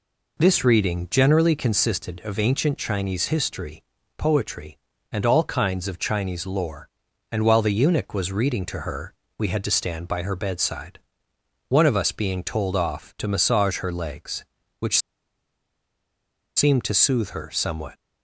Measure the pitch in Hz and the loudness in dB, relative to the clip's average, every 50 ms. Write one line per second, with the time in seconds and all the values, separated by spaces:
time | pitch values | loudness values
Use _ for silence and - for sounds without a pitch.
0 | _ _ _ _ _ _ _ - 156 190 185 - - 127 117 110 95 92 85 87 | _ _ _ _ _ _ _ 2 4 4 4 4 4 4 4 4 4 2 -2 -2
1 | 87 - - 131 131 139 151 160 165 170 156 151 - 117 104 - - 117 101 - | -4 0 2 4 4 6 4 4 4 2 2 2 0 0 0 2 0 0 -2 -4
2 | - - - 90 - 107 101 107 104 117 139 - - 151 143 - - - 107 101 | -6 -10 -10 -8 -8 -6 -2 0 0 0 0 2 0 -2 -2 -2 -4 -4 -2 -2
3 | 98 95 92 90 - - 156 160 - - - - 85 76 71 - _ _ _ _ | 0 -2 -2 -2 -2 -2 -2 -2 -2 -4 -6 -6 -8 -8 -10 -14 _ _ _ _
4 | _ _ _ - - 160 156 139 - - - - 73 78 - _ _ _ _ _ | _ _ _ -2 0 2 2 2 0 -2 -8 -12 -12 -14 -16 _ _ _ _ _
5 | _ _ - 107 95 120 127 156 165 - - 131 110 95 92 92 87 98 87 - | _ _ -4 0 2 4 4 4 2 2 0 0 0 0 0 -2 -4 -6 -6 -6
6 | - - 110 104 98 95 90 82 - 95 95 101 90 80 71 76 - _ _ _ | -4 -2 -2 -2 -2 -2 -4 -4 -6 -4 -2 -2 -2 -4 -6 -10 -14 _ _ _
7 | _ _ _ _ _ _ - 110 110 110 110 113 104 107 101 104 131 170 175 139 | _ _ _ _ _ _ -2 2 4 6 6 6 4 2 2 4 4 4 4 2
8 | - - - 101 90 95 95 101 120 139 127 101 90 - - 82 - 85 69 71 | 0 -2 -4 -4 -2 0 0 0 0 0 0 -2 -4 -4 -6 -6 -6 -6 -6 -6
9 | 76 - _ _ _ _ _ - 110 95 98 104 101 107 - - - 90 82 82 | -8 -10 _ _ _ _ _ -4 -2 -2 -2 -2 -2 -2 -2 -2 -2 -4 -6 -6
10 | 85 85 87 90 87 98 98 92 104 98 92 87 - - - 65 71 82 _ - | -4 -4 -4 -2 -2 -4 -4 -2 -2 -4 -2 -2 -2 -4 -4 -8 -10 -14 _ -20
11 | _ _ _ _ _ _ _ _ _ _ _ _ _ _ 123 147 165 147 110 101 | _ _ _ _ _ _ _ _ _ _ _ _ _ _ 2 4 4 4 4 2
12 | - - - - 107 95 92 92 - - - 113 101 92 92 95 85 80 76 73 | 0 0 -2 -2 -2 -2 -2 -2 -4 -4 -2 -2 -2 0 0 0 0 0 -4 -6
13 | - - _ - - 101 101 98 - - 123 107 101 98 92 - - 90 87 87 | -12 -16 _ -6 -4 -2 0 0 2 2 2 2 2 2 0 -2 -4 -4 -4 -4
14 | 85 76 69 71 _ - - - - _ _ _ _ _ _ _ - 110 - - | -4 -6 -6 -10 _ -10 -10 -10 -12 _ _ _ _ _ _ _ -4 0 0 -2
15 | - _ _ _ _ _ _ _ _ _ _ _ _ _ _ _ _ _ _ _ | -2 _ _ _ _ _ _ _ _ _ _ _ _ _ _ _ _ _ _ _
16 | _ _ _ _ _ _ _ _ _ _ _ - - 147 139 123 - - 110 - | _ _ _ _ _ _ _ _ _ _ _ 2 4 4 4 2 0 0 2 2
17 | - - 131 120 107 - - 82 76 78 - - - 92 80 78 78 - - _ | 2 2 2 0 0 -2 -6 -10 -10 -6 -6 -4 -4 -2 -4 -4 -8 -10 -12 _
18 | _ _ _ _ | _ _ _ _